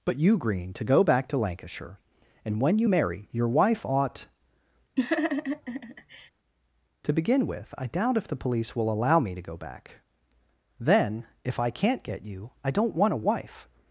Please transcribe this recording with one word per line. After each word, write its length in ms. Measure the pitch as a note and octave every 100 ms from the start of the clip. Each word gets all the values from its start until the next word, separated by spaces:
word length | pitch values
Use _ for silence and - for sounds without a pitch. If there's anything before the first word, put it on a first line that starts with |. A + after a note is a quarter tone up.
"But 140 | - C#3
you 200 | E3+ G#3+
green 360 | A2+ F#2+ F2+
to 100 | F#2
go 200 | A2 C#3+
back 240 | F#3+ B2+ -
to 100 | C3+
Lancashire, 600 | G2+ E2+ F2 - D2 G2 _ _ _ _
and 160 | A2+ G#2+
when 200 | C#3 G#3+
you 100 | A3
marry 400 | F3+ F#2+ F2 -
your 160 | A#2 A#2+
wife 360 | C3 G#3 A3+
ought" 420 | - C3+ C#3 - - _ _ _ _ _ _ - A#3+ E4 D4 C#4 C4+ D4 - A#3+ A3+ - _ - - _ _ _ _ _ _ _
"To 80 | -
begin 340 | D3+ E3+ C4+ E3+
with, 260 | E2+ G#2+ -
I 80 | B2+
doubt 300 | F3 A#3+ A3+
if 100 | -
the 80 |
police 400 | - C3 A#2 A2+
will 160 | A#2+ A2
allow 300 | G#2+ B2 E3
me 120 | G#2+
to 160 | F2+ F2
go 80 | E2+
back. 440 | D#2 B1+ - - _ _ _ _ _ _ _ _
Then, 440 | A#2 F#3+ A2+ A2 - _
if 160 | - -
I 100 | A#2+
can't 320 | - G#3+ C4
get 220 | - G2
you, 260 | G#2 F#2+ G#2+ _
I 80 | C3+
don't 240 | C3+ A3+ D#3
want 160 | G#3
a 100 | C3
wife!" 460 | C3+ A3+ - - - _ _